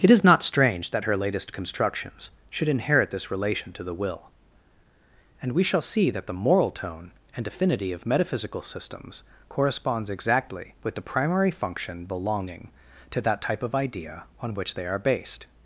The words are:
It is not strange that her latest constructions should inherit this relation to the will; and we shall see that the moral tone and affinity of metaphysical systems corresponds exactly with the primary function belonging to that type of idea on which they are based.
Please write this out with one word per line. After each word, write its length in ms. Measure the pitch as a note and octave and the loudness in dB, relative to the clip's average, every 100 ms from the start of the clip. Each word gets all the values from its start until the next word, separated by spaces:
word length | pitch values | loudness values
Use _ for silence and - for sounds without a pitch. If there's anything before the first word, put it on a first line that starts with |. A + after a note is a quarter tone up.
It 80 | F#3 | 10
is 140 | A#3 | 10
not 180 | F#3 E3 | 10 8
strange 480 | - - C3 F2+ E2+ | 4 4 4 2 -4
that 160 | A2+ | -2
her 100 | G#2+ | 0
latest 380 | G2+ G2+ G2 - | 0 0 -2 -4
constructions 760 | - F2+ - G#2+ - - - - - _ | -6 -8 -2 -2 -2 -10 -14 -18 -18 _
should 180 | - D3+ | -4 0
inherit 440 | C3 A2 D3 G#2 | 0 4 4 4
this 180 | F#2+ - | -4 -4
relation 420 | F#2+ G#2 G#2 - | -2 -2 -2 -6
to 100 | - | -10
the 100 | F2+ | -8
will; 380 | F2 G2 E2+ - _ _ _ _ _ _ _ _ _ _ _ | -4 -4 -6 -14 _ _ _ _ _ _ _ _ _ _ _
and 120 | B2+ | -2
we 100 | C3+ | 0
shall 220 | F#3+ F3 | 2 0
see 260 | - A3 E3 | 0 2 2
that 160 | G2+ | 0
the 140 | - F#2 | -6 -2
moral 320 | A2 F#3 A2 | 2 4 2
tone 400 | - F2+ E2 F2 - _ - | -2 -10 -10 -16 -20 _ -8
and 80 | |
affinity 460 | G#2 - F#3 A2+ F#2+ | -8 0 2 2 -2
of 160 | F2 A2+ | -4 0
metaphysical 560 | C#3 F3 A#2+ G#2+ F#2+ | 0 0 -2 -4 -6
systems 580 | - - - - - - - - - | -8 -8 -8 -10 -12 -14 -16 -20 -8
corresponds 600 | - C#3 - C#3 A#2 G#2 | -2 0 0 -2 -4 -4
exactly 640 | G2 A2+ B2 - F#2 - - | -4 2 2 2 -12 -12 -8
with 140 | A2 | -6
the 80 | G#2 | -6
primary 480 | - C3 D3 F#3 F#3+ | -4 0 0 2 0
function 560 | - F#2 F2 - F2 F2+ | 0 -4 -4 -8 -10 -8
belonging 640 | F#2 G2 G#2+ F#2 F2 - - - - - | -4 -2 -2 -4 -10 -16 -20 -20 -20 -6
to 100 | B2+ | -2
that 220 | A2 G#2 | 0 -2
type 180 | - G#2+ | -2 -4
of 140 | A#2+ | -2
idea 480 | C3+ C#3 G2 D#2 E2 - - | -2 -2 -6 -10 -14 -18 -10
on 160 | A#2+ | -6
which 180 | G2+ F#2 | -4 -6
they 140 | - F2+ | -6 -4
are 100 | G2 | 0
based. 480 | A#2+ A#2+ - - - _ | 0 0 -4 -14 -16 _